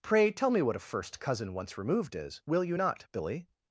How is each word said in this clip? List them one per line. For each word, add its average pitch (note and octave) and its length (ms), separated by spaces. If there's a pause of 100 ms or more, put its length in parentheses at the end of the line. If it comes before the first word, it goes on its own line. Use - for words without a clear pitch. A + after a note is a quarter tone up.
"Pray G#3+ 280
tell C4 180
me A3+ 120
what A#2 140
a - 40
first - 400
cousin G#2+ 340
once F#2 240
removed C3+ 380
is, D2+ 320
will E3+ 160
you F3 140
not, F#3 380
Billy? G#2+ 360 (220)